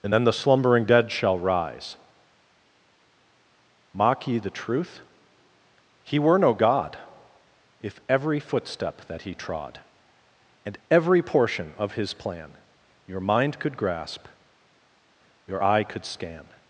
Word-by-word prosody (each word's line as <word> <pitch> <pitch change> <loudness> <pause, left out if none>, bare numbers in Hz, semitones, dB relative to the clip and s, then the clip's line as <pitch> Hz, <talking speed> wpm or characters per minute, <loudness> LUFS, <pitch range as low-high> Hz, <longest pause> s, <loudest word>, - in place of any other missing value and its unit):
And 100 +1 +1
then 110 +2 +5
the 115 -2 +4
slumbering 120 0 +4
dead 120 +1 +5
shall 95 -6 +1
rise! 90 -2 -3 2.0
Mock - - +1
ye 120 -3 -1
the 100 -3 -8
truth? - - -5 1.0
He 145 - -1
were 165 +5 +5
no 175 - +5
God 110 - +1 0.8
If - - -11
every 145 +3 +1
footstep 150 - -6
that - - -11
he - - -10
trod, - - -10 0.8
And - - -10
every 170 +2 +6
portion 90 - 0
of 105 -1 -5
his 100 -3 -4
plan 85 -7 -10 0.6
Your 95 0 -9
mind 120 +9 +1
could 150 -3 -5
grasp, 85 -3 -5 1.2
your 95 +1 -5
eye 105 +2 +3
could - - -11
scan. 80 -2 -11
115 Hz, 125 wpm, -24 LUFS, 95-135 Hz, 2.0 s, every